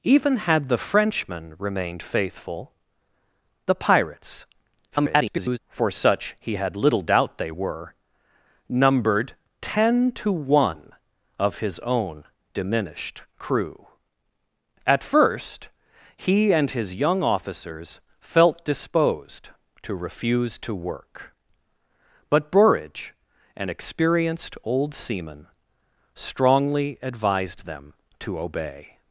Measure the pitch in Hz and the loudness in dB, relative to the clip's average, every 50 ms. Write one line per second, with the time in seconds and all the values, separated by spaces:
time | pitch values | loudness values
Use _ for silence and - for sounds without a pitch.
0 | _ 226 262 294 - 285 269 214 - 175 160 156 143 127 127 - - - - 208 | _ 6 4 4 4 2 -2 0 2 2 2 2 4 0 0 -2 0 2 2 2
1 | 208 214 - - - - 90 82 82 82 78 87 98 101 98 98 92 87 87 85 | 2 2 -2 -4 -6 -6 -8 -10 -10 -12 -10 -6 -6 -4 -2 -2 -4 -4 -6 -10
2 | - - - 110 98 92 - - - - 85 82 123 - _ _ _ _ _ _ | -10 -2 -2 -2 -2 -2 -6 -12 -10 -10 -10 -10 -10 -14 _ _ _ _ _ _
3 | _ _ _ _ _ _ _ _ _ _ _ _ _ - - - - - 190 143 | _ _ _ _ _ _ _ _ _ _ _ _ _ 0 0 0 4 4 4 4
4 | 92 78 73 _ - - - - - _ _ _ _ _ _ _ _ _ - 147 | 4 0 -6 _ -14 -14 -14 -14 -16 _ _ _ _ _ _ _ _ _ -2 0
5 | 147 143 - 151 131 104 - - 90 123 123 117 _ _ - - 120 104 - - | 0 4 2 2 2 2 -4 -2 -2 -2 -2 -2 _ _ -4 -2 0 0 0 2
6 | - 120 101 - - - - _ - 120 107 95 98 92 87 98 113 147 123 101 | 2 2 2 2 -4 -14 -16 _ -6 -6 -4 -2 -4 -4 -2 2 2 2 2 2
7 | 85 98 98 117 135 - _ - 92 82 80 85 95 90 80 80 82 - _ _ | 2 2 2 2 2 0 _ -8 -8 -6 -6 -4 -4 -6 -6 -8 -12 -16 _ _
8 | _ _ _ _ _ _ _ _ _ _ _ _ _ _ 123 123 135 135 135 127 | _ _ _ _ _ _ _ _ _ _ _ _ _ _ 2 4 4 4 4 4
9 | 104 113 101 104 120 - - _ _ _ _ _ - - - 214 220 226 240 247 | 2 2 2 2 0 -4 -10 _ _ _ _ _ -12 -4 0 2 2 2 2 2
10 | 247 254 240 - - 214 190 160 143 131 143 147 131 92 80 76 - - - _ | 0 0 -2 -2 -2 -2 -2 -2 2 4 4 4 4 2 -2 -6 -16 -20 -20 _
11 | _ _ _ _ _ _ _ - 101 104 - - 110 101 90 - - 120 127 120 | _ _ _ _ _ _ _ 0 0 0 0 -2 -4 -4 -4 -6 -4 0 0 0
12 | 104 87 78 76 76 _ _ _ _ _ _ 101 92 95 110 117 101 80 76 - | 0 -2 -8 -12 -18 _ _ _ _ _ _ -4 -2 0 0 -2 -2 -4 -10 -10
13 | - - _ - - _ _ _ - - 139 117 95 78 - - - _ _ _ | -12 -12 _ -16 -20 _ _ _ -6 -2 -2 -2 -2 -4 -8 -16 -20 _ _ _
14 | _ _ _ _ _ _ _ _ _ _ _ _ _ _ _ _ _ 131 139 135 | _ _ _ _ _ _ _ _ _ _ _ _ _ _ _ _ _ 2 2 2
15 | - - - 302 277 - 92 - - - - - - - _ _ _ _ _ _ | 0 0 4 4 4 4 2 -4 -10 -12 -14 -14 -18 -20 _ _ _ _ _ _
16 | - - _ - - - 190 208 214 214 180 156 147 131 - 123 110 90 92 98 | -20 -20 _ -6 0 2 2 4 4 4 4 4 2 0 0 -4 -4 -4 -2 -2
17 | 135 160 185 196 160 123 104 95 - 98 90 - - 87 80 78 85 - - - | 0 0 0 0 2 0 0 0 -2 -6 -10 -10 -10 -12 -12 -12 -12 -14 -16 -20
18 | _ _ _ _ _ - - 165 165 175 147 - _ - 143 - - - - 165 | _ _ _ _ _ 2 6 6 6 6 4 0 _ -4 -4 -4 -4 -2 0 2
19 | 151 123 90 76 71 - - - - - _ _ _ _ _ _ - - 104 90 | 2 2 0 -2 -8 -16 -16 -16 -16 -20 _ _ _ _ _ _ -10 -8 -6 -6
20 | 87 82 - - - 120 120 120 120 117 - - - - 107 90 85 90 80 69 | -6 -8 -8 -4 -2 0 0 0 0 -4 -6 -8 -8 -8 -8 -6 -6 -8 -8 -8
21 | _ _ _ - - - _ _ _ _ _ _ _ _ _ _ _ _ _ _ | _ _ _ -20 -20 -20 _ _ _ _ _ _ _ _ _ _ _ _ _ _
22 | _ _ _ _ _ _ 143 151 151 - - 196 214 214 120 78 78 78 _ - | _ _ _ _ _ _ 0 0 2 4 4 6 6 6 4 2 -2 -10 _ -14
23 | - - _ _ _ _ _ _ _ _ _ - 98 92 85 - - - - - | -14 -14 _ _ _ _ _ _ _ _ _ -6 -6 -6 -6 -6 -8 -10 -2 0
24 | 160 165 170 170 165 165 165 165 - - - - _ 107 123 131 143 151 143 - | 0 2 2 2 0 -2 -4 -6 -8 -10 -12 -10 _ -2 -2 0 -2 -2 -6 -8
25 | - - 113 92 82 78 76 76 76 _ _ _ _ _ _ _ _ _ _ _ | -6 -4 -4 -4 -6 -8 -12 -16 -18 _ _ _ _ _ _ _ _ _ _ _
26 | _ _ _ - - - - - 135 127 135 139 139 143 147 147 143 143 131 _ | _ _ _ -12 -12 -10 -2 2 4 4 6 4 4 0 0 -2 -2 -4 -6 _
27 | - 131 127 113 110 101 95 95 95 87 - - - 90 78 71 69 73 _ _ | -10 -10 -6 0 0 0 2 2 -2 -4 -8 -12 -12 -12 -12 -12 -14 -20 _ _
28 | _ _ _ _ - 110 92 80 82 87 82 85 78 76 69 73 73 - _ _ | _ _ _ _ -8 -8 -6 -6 -6 -6 -4 -6 -6 -6 -10 -14 -20 -20 _ _
29 | _ _ | _ _